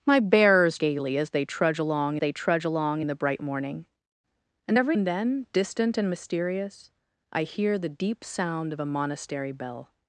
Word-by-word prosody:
My 280 -1 +7
bearers 195 -6 +7
gaily 145 -3 -1
as 150 +2 -1
they 145 -3 -1
trudge 160 -2 0
along 150 -2 -1
they 150 -1 0
trudge 170 +1 0
along 155 -2 -1
in 150 - -2
the 145 - -2
bright 140 0 -1
morning 140 +2 -6 0.8
and 225 +3 +5
every 255 +6 +4
and 200 - +1
then, 240 +8 -1
distant 225 +4 0
and 205 -3 +1
mysterious, 180 +2 -5 0.4
I 160 - -1
hear 205 +5 -1
the 165 -2 -4
deep 190 +10 -5
sound 165 -4 -4
of 150 - -8
a 150 - -3
monastery 145 -1 -4
bell. 125 -3 -11
160 Hz, 180 wpm, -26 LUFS, 145-195 Hz, 0.8 s, My